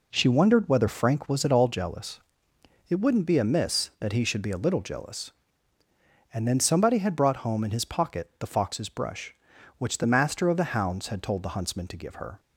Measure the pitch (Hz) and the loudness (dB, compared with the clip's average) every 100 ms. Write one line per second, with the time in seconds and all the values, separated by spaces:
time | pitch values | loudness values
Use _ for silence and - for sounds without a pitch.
0 | _ - 135 120 202 233 202 127 107 - | _ 0 2 6 6 6 4 2 2 2
1 | 117 143 - 143 143 123 123 - 87 - | 2 2 -2 -2 2 4 4 0 -4 -6
2 | - - _ _ _ _ _ _ _ 180 | -12 -16 _ _ _ _ _ _ _ 0
3 | 254 240 165 160 107 160 107 - - _ | 2 2 4 2 4 2 0 -2 -4 _
4 | 107 110 117 107 101 92 139 180 98 67 | -2 0 0 -2 -4 -2 0 0 -4 -10
5 | - - - _ _ _ _ _ _ _ | -10 -14 -14 _ _ _ _ _ _ _
6 | _ _ _ 120 113 127 - 165 220 240 | _ _ _ -4 0 2 4 4 4 2
7 | 196 151 139 131 117 110 110 117 - - | 0 2 0 0 -4 -2 -2 -4 -4 -2
8 | 165 90 85 _ - - 95 - 104 - | -2 -4 -10 _ -4 -2 -2 -4 -10 -6
9 | 123 - - _ _ - - _ 123 - | -6 -8 -14 _ _ -20 -20 _ -6 -2
10 | 117 127 151 - 175 175 165 113 92 92 | 2 2 2 0 0 2 0 -2 -2 -4
11 | - 104 - 98 92 95 90 - 92 85 | -6 -8 -4 -4 -4 -6 -6 -6 -10 -10
12 | 76 - - 101 _ | -12 -10 -12 -12 _